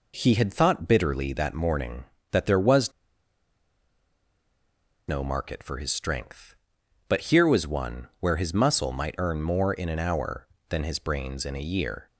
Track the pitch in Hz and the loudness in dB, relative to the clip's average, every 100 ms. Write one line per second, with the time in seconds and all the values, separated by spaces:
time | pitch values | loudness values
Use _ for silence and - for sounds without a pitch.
0 | _ - 127 107 107 - 165 170 82 - | _ 0 2 4 2 4 2 2 4 4
1 | 82 65 69 67 73 78 82 76 62 60 | 4 0 -2 -2 -4 0 0 0 -4 -8
2 | - _ _ 95 - 95 104 139 117 _ | -14 _ _ -2 2 4 6 4 2 _
3 | _ _ _ _ _ _ _ _ _ _ | _ _ _ _ _ _ _ _ _ _
4 | _ _ _ _ _ _ _ _ _ _ | _ _ _ _ _ _ _ _ _ _
5 | - 71 67 67 - - - 67 71 - | -6 -4 -2 -4 -6 -12 -10 -8 -6 -6
6 | - 67 - - - _ _ _ _ _ | -4 -6 -6 -20 -20 _ _ _ _ _
7 | _ - - 165 170 113 76 73 62 60 | _ -2 4 4 6 4 2 -4 -4 -8
8 | 62 _ 87 82 87 92 135 139 65 65 | -14 _ -2 0 0 2 2 2 -2 -4
9 | - - 90 78 80 90 95 - 85 80 | -6 -2 -2 -2 0 0 0 -2 -4 -2
10 | 85 82 - - _ _ _ 82 76 76 | -2 -2 -4 -8 _ _ _ -4 -4 -6
11 | - 71 65 67 69 69 76 95 65 - | -4 -4 -4 -6 -6 -6 -4 -2 -2 -6
12 | - | -14